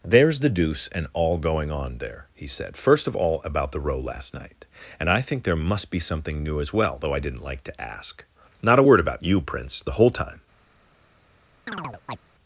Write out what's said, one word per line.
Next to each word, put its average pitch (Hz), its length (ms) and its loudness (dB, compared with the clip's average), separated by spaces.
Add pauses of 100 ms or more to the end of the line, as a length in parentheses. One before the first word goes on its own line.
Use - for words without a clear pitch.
"There's 135 360 6
the 143 100 2
deuce 85 380 0
and 82 260 -6
all 85 240 0
going 78 340 -2
on 65 280 -6
there!" 58 340 -12
he - 140 -14
said. - 280 -8
"First - 320 4
of 123 80 -6
all 82 280 0
about 71 280 -4
the 76 80 -6
row 71 200 -2
last 62 340 -6
night, - 320 -16 (340)
and - 100 -2
I 110 120 4
think 131 220 -6
there 87 120 0
must 87 360 -2
be 90 80 -2
something 78 420 -4
new 76 180 -4
as 73 140 -6
well, 98 240 0
though 73 160 -4
I 71 60 -2
didn't 69 240 -8
like 67 220 -10
to - 160 -12
ask. - 440 -12 (360)
Not 117 180 6
a 135 40 8
word 135 180 10
about 71 240 -2
you, 90 180 4
prince, - 400 -6
the - 120 -6
whole 120 180 6
time! - 300 -8 (2000)